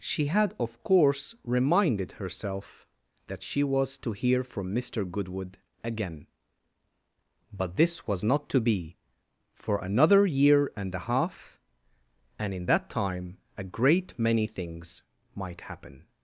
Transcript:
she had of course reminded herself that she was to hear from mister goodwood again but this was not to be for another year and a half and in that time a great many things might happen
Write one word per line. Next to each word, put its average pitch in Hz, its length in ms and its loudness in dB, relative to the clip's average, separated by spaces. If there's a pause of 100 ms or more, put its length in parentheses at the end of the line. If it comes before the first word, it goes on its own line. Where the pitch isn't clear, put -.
she - 240 -2
had 202 320 2
of - 240 -4
course 160 600 4
reminded 127 680 2
herself - 760 -6 (400)
that 95 160 -8
she - 200 -2
was 135 360 0
to 113 140 -2
hear 123 300 2
from 95 300 -4
mister 113 320 -2
goodwood 92 540 -6 (240)
again 101 420 -6 (1300)
but 92 220 -4
this 170 320 0
was 98 180 0
not 131 280 0
to 131 100 4
be 98 340 0 (580)
for - 300 -2
another 151 420 4
year 143 520 4
and 95 180 -4
a 87 80 -6
half 135 560 -4 (800)
and 101 160 -2
in 90 120 -4
that 139 260 0
time 92 480 -4 (180)
a 101 60 -6
great 139 560 0
many 113 260 2
things 85 600 -6 (300)
might 92 280 -8
happen 69 460 -14 (160)